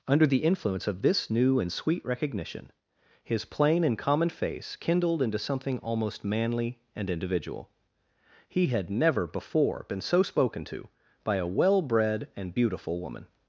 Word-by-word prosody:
Under 145 +4 +6
the 135 -2 +2
influence 110 - 0
of 100 -2 -3
this 195 - +3
new 130 +4 +4
and 90 -6 -2
sweet 160 - -1
recognition 130 +3 -4 0.5
his 110 -1 -2
plain 155 +3 +3
and 125 -8 +1
common 150 +4 +2
face - - -5
kindled 170 -2 +1
into 110 -5 +1
something 135 +3 -3
almost 110 -2 -3
manly 115 +3 -1 0.2
and 105 -3 -4
individual. 90 -2 -4 0.8
He 180 -1 +2
had 115 -9 -1
never 120 - +2
before - - -1
been 95 - -5
so 180 - +4
spoken 115 - 0
to - - -10 0.4
by 105 - +1
a 90 -2 -1
well 190 - +4
bred 110 -5 +1
and 90 -3 -8
beautiful 95 -6 -1
woman. - - -10
120 Hz, 160 wpm, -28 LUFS, 100-150 Hz, 0.8 s, Under